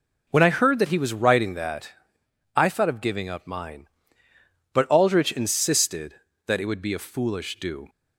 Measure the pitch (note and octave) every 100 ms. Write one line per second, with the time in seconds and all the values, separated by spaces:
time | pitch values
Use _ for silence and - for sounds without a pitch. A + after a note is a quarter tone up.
0 | _ _ _ D3 E3+ E3+ B3+ C4 G3 F3
1 | C3 A2 B2 B2 G#2 F2 E2 D2+ - _
2 | _ _ _ _ _ - E3 - F#3+ A#2
3 | A2+ G2+ F#2 F2+ - F2+ E2+ D2 D2 _
4 | _ _ _ _ _ _ _ B2+ C3+ D3+
5 | F#3+ F#3 D3+ - A2 - - D#3 - E2+
6 | D2+ - _ _ - G#2 G#2 G2+ G#2 F#2
7 | - - A#2+ G2 E2 - F#2 D2 C#2+ _
8 | _